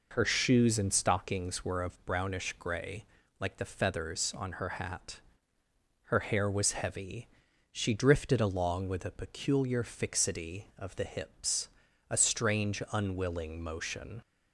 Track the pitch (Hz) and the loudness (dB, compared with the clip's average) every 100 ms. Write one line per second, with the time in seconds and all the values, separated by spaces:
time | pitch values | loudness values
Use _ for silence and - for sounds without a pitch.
0 | _ - 107 - - 123 117 110 98 - | _ 2 4 4 6 8 8 4 2 2
1 | - 92 - 98 90 - 95 90 90 - | 4 2 0 -4 -4 -4 -2 -2 -2 -6
2 | - 90 95 92 - - 87 85 - 104 | -4 -2 0 -4 -6 -6 -4 -4 -4 -10
3 | - _ _ _ 98 - - - 101 85 | -14 _ _ _ -6 -4 -8 0 0 0
4 | 80 90 - - 92 85 92 - 90 92 | -6 -4 -4 -4 -8 -4 -6 -4 -6 -8
5 | - - - _ _ _ _ _ _ _ | -12 -18 -20 _ _ _ _ _ _ _
6 | - 107 - 104 104 101 101 - 101 101 | -2 -2 2 0 0 2 0 0 -6 -6
7 | 95 113 - - _ _ _ - - 107 | -10 -10 -12 -20 _ _ _ -4 0 4
8 | 127 143 - 127 107 92 87 90 95 92 | 6 6 4 4 4 2 0 0 -2 -4
9 | 92 - - - - 139 131 123 113 - | -4 -8 -12 -6 0 2 2 -2 -4 -4
10 | 107 - - 92 82 95 - - 98 - | -2 0 0 -2 -6 -10 -12 -12 -10 -6
11 | 95 - 78 - - - - _ _ _ | -6 -6 -10 -6 -4 -2 -4 _ _ _
12 | _ 117 - - 113 107 104 101 - 107 | _ 2 2 2 2 2 0 -2 -2 -2
13 | 101 92 92 85 78 82 82 80 - - | 0 -2 -2 -2 -6 -6 -6 -6 -6 -8
14 | - 113 - _ _ | -10 -14 -16 _ _